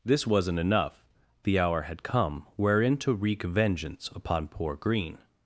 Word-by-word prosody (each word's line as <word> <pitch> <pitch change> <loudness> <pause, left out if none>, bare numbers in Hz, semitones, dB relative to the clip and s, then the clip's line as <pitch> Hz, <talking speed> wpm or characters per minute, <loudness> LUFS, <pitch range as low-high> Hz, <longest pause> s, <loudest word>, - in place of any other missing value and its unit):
This 135 +4 +3
wasn't 95 -6 +2
enough 95 +6 +1 0.4
the 100 -1 +3
hour 85 -3 +1
had - - -11
come, 75 -1 -1
wherein 105 +6 +4
to 140 -1 +1
wreak 105 -1 -1
vengeance 90 -3 -1
upon 80 -3 -3
poor 75 -3 -5
Green. 100 0 -2
100 Hz, 155 wpm, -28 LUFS, 85-110 Hz, 0.4 s, wherein